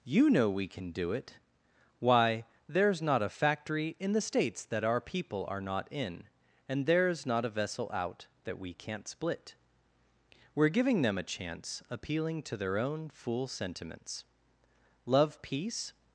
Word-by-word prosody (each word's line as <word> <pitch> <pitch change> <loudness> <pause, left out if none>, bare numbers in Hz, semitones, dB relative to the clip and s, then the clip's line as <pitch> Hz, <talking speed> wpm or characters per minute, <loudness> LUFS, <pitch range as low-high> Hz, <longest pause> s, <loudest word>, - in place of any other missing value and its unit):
You 235 - +6
know 170 - +6
we 95 -1 -2
can 90 +1 -10
do 85 0 -2
it. - - -5 0.7
Why, 115 -2 +6 0.2
there's 190 +2 +4
not 140 -5 +3
a 100 - 0
factory 155 +1 0
in 195 +2 -1
the 220 - +4
States 245 +4 0
that 110 -1 -3
our 115 +2 +3
people 120 - -5
are 100 0 -4
not 95 0 -3
in, 125 -12 -5 0.4
and 135 +1 -1
there's 175 -2 +4
not 120 -1 +1
a - - -1
vessel 105 -2 -3
out - - -4 0.2
that - - -6
we 90 -2 -9
can't 110 +3 -9
split. - - -5 1.0
We're 155 +1 +6
giving 250 - +4
them 105 -6 +3
a 90 - -2
chance - - -6
appealing 160 0 -3
to 115 - -6
their 95 -1 -1
own 150 +7 -2
fool 125 -1 -4
sentiments. 85 -8 -7 0.8
'Love 145 +4 +4
peace?' 210 - -4
130 Hz, 160 wpm, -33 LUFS, 105-160 Hz, 1.0 s, You